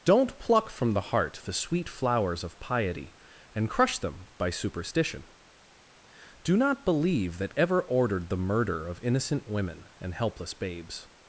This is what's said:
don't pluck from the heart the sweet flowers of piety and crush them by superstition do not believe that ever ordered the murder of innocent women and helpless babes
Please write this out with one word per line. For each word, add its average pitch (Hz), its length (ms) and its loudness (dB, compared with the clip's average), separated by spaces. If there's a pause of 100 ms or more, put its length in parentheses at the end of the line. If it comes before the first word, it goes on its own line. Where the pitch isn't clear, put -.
don't 240 360 6
pluck - 320 2
from 117 220 0
the 98 160 0
heart 90 360 0
the 92 80 -6
sweet - 340 -2
flowers 110 560 0
of 85 160 -10
piety 98 560 -2 (380)
and 110 160 0
crush - 320 2
them 87 280 -6 (100)
by 92 120 0
superstition - 760 -2 (1200)
do 180 120 4
not 269 280 2
believe 143 540 0
that 98 180 -4
ever 175 260 2
ordered 104 480 0
the 95 80 0
murder 92 480 0
of 85 160 -8
innocent 131 460 0
women 101 400 -4 (140)
and 92 120 -8
helpless 101 400 -4
babes 85 540 -10 (220)